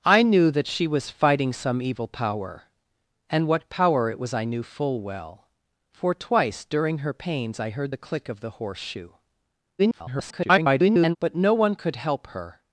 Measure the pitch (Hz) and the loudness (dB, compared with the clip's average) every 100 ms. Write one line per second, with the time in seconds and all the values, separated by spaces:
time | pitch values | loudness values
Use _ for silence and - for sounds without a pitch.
0 | 170 208 233 196 165 147 - - 165 147 | 6 6 8 6 6 2 -2 -2 0 0
1 | - - 151 143 131 120 135 123 127 123 | -4 2 2 4 0 -2 -2 -2 -4 -6
2 | 113 - 113 104 92 85 _ _ _ _ | -8 -4 -4 -4 -8 -12 _ _ _ _
3 | _ _ _ 156 156 160 _ - 180 139 | _ _ _ -2 0 -2 _ 0 2 4
4 | 113 110 123 117 113 117 117 - 147 123 | 0 -4 -6 -4 -4 -6 -8 -6 -4 -4
5 | 101 95 80 87 _ _ _ _ _ _ | -8 -10 -12 -18 _ _ _ _ _ _
6 | 180 175 - 233 123 - - 151 156 160 | -2 -2 0 0 0 -4 -4 -2 -2 -2
7 | 147 131 180 147 113 110 110 110 143 135 | -6 -6 -6 -4 -4 -6 -6 -6 -8 -8
8 | - 156 - 104 113 - 104 92 - 101 | -8 -8 -8 -10 -10 -8 -8 -8 -10 -12
9 | 85 _ _ _ _ _ _ - 208 - | -14 _ _ _ _ _ _ 0 0 0
10 | 123 135 - - 175 190 156 135 185 214 | -6 -8 -8 -6 2 4 4 4 4 4
11 | 165 170 165 160 196 226 214 202 170 120 | 2 2 -2 2 2 4 2 0 -6 -4
12 | 147 139 - 95 87 - _ | -4 -4 -4 -10 -10 -16 _